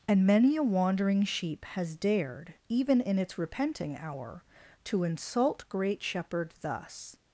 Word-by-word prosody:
And 195 -3 +6
many 225 +9 +7
a 310 - +1
wandering 195 -2 +3
sheep 180 -6 -3
has 170 -4 -5
dared, 165 -4 -2
even 255 +2 +4
in 200 -5 0
its 185 -1 -3
repenting 175 - -4
hour, 145 0 -11 0.4
to 200 -5 0
insult 240 - 0
great 195 +1 -2
Shepherd 170 -2 -4
thus. - - -8
190 Hz, 140 wpm, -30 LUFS, 170-210 Hz, 0.4 s, many